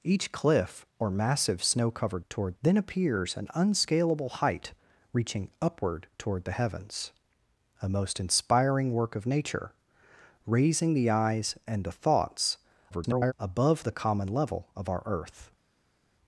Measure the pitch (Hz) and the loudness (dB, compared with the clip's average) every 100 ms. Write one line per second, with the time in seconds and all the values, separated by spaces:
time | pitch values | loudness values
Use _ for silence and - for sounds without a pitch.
0 | 160 196 - - 143 143 90 - - _ | 2 0 0 0 4 4 2 -8 -20 _
1 | 110 95 113 143 - 92 - 123 117 - | -2 2 0 2 0 0 0 2 0 0
2 | 113 92 - - 95 90 156 208 190 185 | -4 -4 -6 -4 -4 0 2 2 0 -2
3 | 180 104 87 - 104 156 202 196 - 160 | 0 0 -2 -6 -6 0 0 2 2 2
4 | 170 156 127 - 139 87 - - _ _ | 2 0 -4 -2 -2 -2 -10 -18 _ _
5 | _ 123 113 107 95 _ 160 - 95 85 | _ -2 0 -4 -8 _ -2 0 -4 -4
6 | - - 113 92 92 95 117 90 101 - | -10 -8 -4 -4 -4 -2 -2 -4 -10 -12
7 | - _ _ _ _ _ _ _ 98 98 | -12 _ _ _ _ _ _ _ -2 -2
8 | 95 - 92 - - 120 135 135 131 117 | -2 -4 -2 -2 4 4 4 2 2 0
9 | 113 110 117 143 147 - - _ _ _ | -2 -2 -2 -2 -2 -6 -8 _ _ _
10 | _ - - _ - 117 151 156 165 147 | _ -20 -20 _ 0 4 4 4 2 2
11 | 117 107 110 110 - - - 107 85 - | 4 4 2 0 -4 -8 -6 -4 -4 -2
12 | 156 135 - - - - _ _ _ - | 2 4 2 -2 -4 -4 _ _ _ -6
13 | - 123 123 - 101 92 143 156 120 - | 0 2 0 -2 -4 2 2 2 -2 -2
14 | 113 104 98 120 147 90 - - 95 92 | 0 0 0 -2 -2 -4 -10 -10 -6 -6
15 | 110 90 76 - - _ _ _ _ _ | -4 -6 -6 -16 -20 _ _ _ _ _
16 | _ _ | _ _